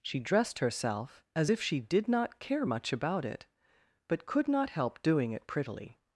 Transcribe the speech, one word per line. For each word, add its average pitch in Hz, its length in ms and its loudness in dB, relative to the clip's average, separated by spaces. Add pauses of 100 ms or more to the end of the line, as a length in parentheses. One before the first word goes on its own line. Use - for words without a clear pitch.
She - 180 -4
dressed 196 400 0
herself 113 640 -2 (120)
as 160 160 2
if 220 120 4
she 143 200 -2
did 190 280 0
not 240 300 0
care 285 260 -2
much 117 300 -2
about 147 320 -2
it, - 220 -8 (600)
but - 180 0
could 294 220 2
not 277 240 0
help 127 320 -2
doing 139 300 2
it - 140 -8
prettily. 113 500 -6 (180)